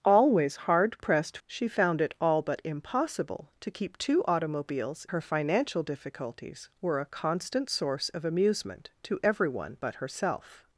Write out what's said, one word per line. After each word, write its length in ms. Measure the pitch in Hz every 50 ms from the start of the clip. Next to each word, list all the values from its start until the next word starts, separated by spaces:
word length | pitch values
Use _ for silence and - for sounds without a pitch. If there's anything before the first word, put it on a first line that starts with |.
| -
Always 520 | 196 202 208 254 302 240 175 147 143 -
hard 420 | - - - 170 170 190 170 - -
pressed 380 | - - 165 151 160 - - - _
she 200 | _ - - 247
found 320 | 226 - - 190 175 165 151
it 140 | 160 139 - _
all 220 | 165 165 156 156 147
but 180 | - 147 - _
impossible 880 | 160 151 147 - - - 254 320 302 - - 160 147 - - 147 _ _ _
to 100 | - 220
keep 260 | - - 202 180 -
two 260 | _ - - 285 349 -
automobiles 800 | - 175 165 160 156 151 147 143 - 143 131 110 127 156 - -
her 140 | - - 165
financial 640 | - - 160 151 147 147 170 233 285 - - 180 151
difficulties 880 | 151 143 - - 139 - - 139 113 - - 117 - - - - - _ _
were 200 | - 175 151 135
a 60 | 143
constant 640 | _ - - - 156 165 185 - - - 254 277
source 400 | - - - 175 139 135 139 - -
of 140 | - 170 147
amusement 680 | 165 165 175 196 214 208 - - 98 92 - - - _ _ -
to 160 | - 202 -
everyone 540 | - 208 214 - 196 151 123 101 76 85 113 _
but 140 | - 120 -
herself. 720 | - 131 135 - - 202 180 117 - - - - - _ _ _